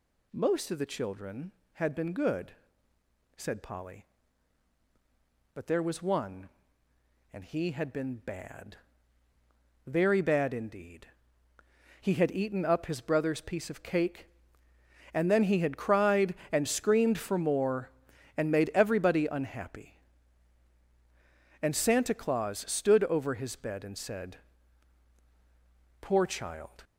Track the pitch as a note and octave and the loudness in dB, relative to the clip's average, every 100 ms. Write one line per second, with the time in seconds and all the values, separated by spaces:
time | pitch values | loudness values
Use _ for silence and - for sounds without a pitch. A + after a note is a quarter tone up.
0 | _ _ _ A3+ A3+ F4+ - E3 C#3+ - | _ _ _ -2 0 0 -2 -4 -4 -4
1 | A2+ G2 G2 G#2+ F3 _ _ - D#3+ D3 | -4 -4 -10 -10 -12 _ _ -4 -4 -2
2 | E3 F3+ C#4+ G2 - - _ _ _ _ | -4 -2 -2 -2 -8 -18 _ _ _ _
3 | _ _ _ - - G#2+ - F#2 F#2 G2+ | _ _ _ -10 -8 -8 -8 -12 -12 -18
4 | _ _ _ _ _ _ _ _ _ _ | _ _ _ _ _ _ _ _ _ _
5 | _ _ _ _ _ - - E3+ E3 E3 | _ _ _ _ _ -16 -2 -2 0 -4
6 | F3 F3+ G2+ F#2+ F#2 _ _ _ _ _ | -2 -2 -2 -12 -18 _ _ _ _ _
7 | _ _ _ - F#2+ D#3 F3 C3+ D3 C#3 | _ _ _ -16 -10 -6 -4 -4 -6 -6
8 | C3 A#2+ - F#2 - - - - _ _ | -6 -8 -10 -10 -12 -16 -18 -20 _ _
9 | _ _ _ _ _ _ _ _ - D#3 | _ _ _ _ _ _ _ _ -4 2
10 | F#3+ G3 D#3+ D3 C#3 B2 A2 G#2 E2+ E2+ | 4 4 4 2 2 -2 -8 -12 -16 -18
11 | - _ _ _ _ _ _ _ _ - | -20 _ _ _ _ _ _ _ _ -6
12 | - E3 E3+ F#3 G#3 G3+ D#3+ F3 - C3+ | -2 2 2 2 -2 -2 2 2 0 -8
13 | - D#3 D#3 D3+ - E3+ - D3 - F3+ | 2 2 2 -4 -6 -8 -8 -14 -2 0
14 | E3+ - - _ _ _ _ _ _ - | 0 -4 -20 _ _ _ _ _ _ -20
15 | - D#3+ E3+ A3 G3 G3 D#3+ - - G3+ | -6 -2 4 4 6 4 2 -2 2 4
16 | G#3 G3+ F#3+ F3+ - D3+ C#3+ - - G#3+ | 6 4 2 -2 -2 -2 0 -2 2 4
17 | A3+ G3+ - F#3+ D#3 C#3 C3 C3 B2+ _ | 4 2 -2 0 2 2 0 -2 -8 _
18 | _ - - - D#3 D#3 D#3 F#3+ G#3 A3 | _ -20 -10 -4 2 4 4 4 4 6
19 | F3+ E3 D3+ D3 C3 B2+ - - - _ | 4 4 0 -2 -4 -8 -10 -14 -18 _
20 | _ _ _ _ _ _ _ _ _ _ | _ _ _ _ _ _ _ _ _ _
21 | _ _ _ _ _ _ D3+ D3+ - A#3+ | _ _ _ _ _ _ -2 0 2 2
22 | B3 A3 - B2 G#2+ G2+ - - G3+ G#3 | 2 -2 0 0 0 -4 -6 -2 6 6
23 | F#3+ D#3+ C#3 A#2 C3 - A#2 G2 G2+ G2 | 6 0 0 -4 -6 -8 -8 -8 -10 -12
24 | - G2+ F#2 F#2 _ _ _ _ _ _ | -10 -8 -10 -14 _ _ _ _ _ _
25 | _ _ _ _ _ _ _ _ _ _ | _ _ _ _ _ _ _ _ _ _
26 | - F#3+ F#3 - E2+ D#2+ - - - | 2 2 2 -2 -8 -10 -14 -18 -20